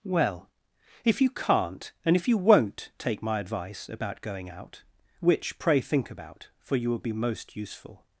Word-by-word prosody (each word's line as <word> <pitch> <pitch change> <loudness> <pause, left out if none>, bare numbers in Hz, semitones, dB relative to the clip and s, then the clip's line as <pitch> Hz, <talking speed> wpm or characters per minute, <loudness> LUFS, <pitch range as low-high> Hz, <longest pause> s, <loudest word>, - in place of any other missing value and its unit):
"Well; 165 - 0 0.5
if 235 +3 +3
you 265 - +6
can't, 260 - 0
and 165 +1 +6
if 180 - 0
you 235 -2 +5
won't 185 - +5
take 110 -4 -3
my 110 -1 -1
advice 95 -1 -7
about - - -6
going 95 -3 -7
out; 90 0 -15 0.4
which, 175 -1 +2
pray, 150 -5 +4
think 135 -4 -1
about, - - -14
for - - -2
you 120 -2 0
will 120 -1 0
be 115 -1 -4
most 115 +1 -4
useful. 105 -1 -10
120 Hz, 175 wpm, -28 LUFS, 105-175 Hz, 0.5 s, you